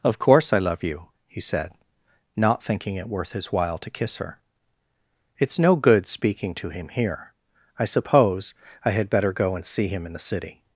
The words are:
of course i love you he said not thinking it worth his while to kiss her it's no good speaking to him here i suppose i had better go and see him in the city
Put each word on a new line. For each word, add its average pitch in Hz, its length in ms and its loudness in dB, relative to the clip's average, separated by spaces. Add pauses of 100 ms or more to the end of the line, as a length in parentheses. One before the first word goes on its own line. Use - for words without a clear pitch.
of 113 140 2
course 151 340 4
i 101 80 2
love 87 220 -2
you 80 280 -6 (180)
he - 120 -14
said - 340 -2 (640)
not 110 280 2
thinking 101 320 -4
it 95 120 -8
worth 98 260 -6
his - 180 -6
while 87 260 -2
to - 200 -12
kiss - 200 -4
her - 220 -10 (1000)
it's - 220 0
no 175 160 6
good 117 320 6
speaking 101 480 -2
to - 140 -8
him 82 200 -10
here 107 440 -4 (440)
i 117 80 0
suppose 107 720 2 (280)
i 113 80 2
had 101 200 0
better 101 200 2
go 95 240 0
and 87 100 -8
see 104 240 0
him 87 180 -6
in 85 60 -12
the 85 140 -4
city 85 360 -6 (120)